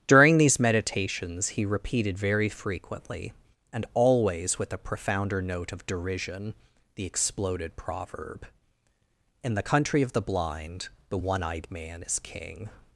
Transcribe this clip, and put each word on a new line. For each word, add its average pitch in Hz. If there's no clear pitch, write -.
During 143
these 151
meditations 101
he 110
repeated 101
very 101
frequently -
and 110
always 110
with 107
a 98
profounder 98
note 90
of 95
derision 92
the 98
exploded 90
proverb: -
"In 123
the 101
Country 147
of 123
the 110
Blind 82
the 98
One 92
Eyed 82
Man 85
is -
King." 87